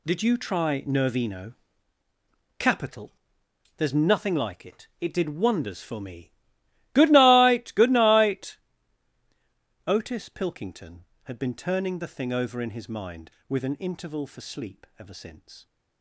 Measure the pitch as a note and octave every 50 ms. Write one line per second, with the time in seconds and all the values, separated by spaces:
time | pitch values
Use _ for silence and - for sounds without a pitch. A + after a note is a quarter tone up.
0 | _ D3+ E3+ F3 G#3+ A#3 A#3+ A#3+ - - G3 F3 E3 D#3 C#3+ C3+ - C#3+ C3+ C#3
1 | C3 C3 A2+ B2+ A#2+ G#2+ G2 F#2 F#2+ A2 B2 _ _ _ _ _ _ _ _ _
2 | _ _ _ _ _ _ _ _ _ _ _ _ - B3+ - - D3+ - - A2+
3 | G#2 - _ _ _ _ _ _ _ _ _ _ _ _ _ _ D#3+ C#3 B2+ D3+
4 | D3+ F3 G#3+ - - G#3 F3+ D3 A#2+ G#2 F2+ _ - - - _ - _ _ _
5 | E3+ E3+ - F3+ E3 D3+ D3 D#3 G3+ A#3+ A3+ F3+ B2 G#2 F2+ - - - A#2+ G#2+
6 | G2 F#2+ F2 E2+ E2+ _ _ _ _ _ _ _ _ _ _ _ _ _ _ B3
7 | D#4+ D4+ D4+ C#4 C4 B3+ B3+ B3 B3 B3 B3 A#3+ - - - F#3+ A3+ B3+ C4 A#3+
8 | A3+ G#3+ A3 A3 A3 G#3+ F#3 _ - - - _ _ _ _ _ _ _ _ _
9 | _ _ _ _ _ _ _ _ _ _ _ _ _ _ _ _ _ - F#3+ A3+
10 | G#3+ - B3 - - - _ - G3 F3 - - A2 F#2 - - F#2 E2 E2+ F2
11 | F2 _ _ _ _ - B2 A2 C3+ B2+ A#2+ - - F3+ F#3 F#3+ F#3+ F#3 F#3 E3+
12 | F3 D#3+ - - C3 B2 B2 B2 B2 A2 A2+ B2 A#2+ A2 G2+ A#2 G#2+ - A2 G#2+
13 | G2 F2+ E2+ D#2+ E2 - _ _ _ _ C3+ C3 B2 C3 C#3+ - G3 F#3 F3+ -
14 | - D#3+ D3 D3+ C#3+ C3+ - - - - - D3+ B2 F#2+ - _ - _ _ _
15 | F#2 F#2 F#2 - - F#2 D#2+ - _ - - - _ _ _ _ _ _ _ _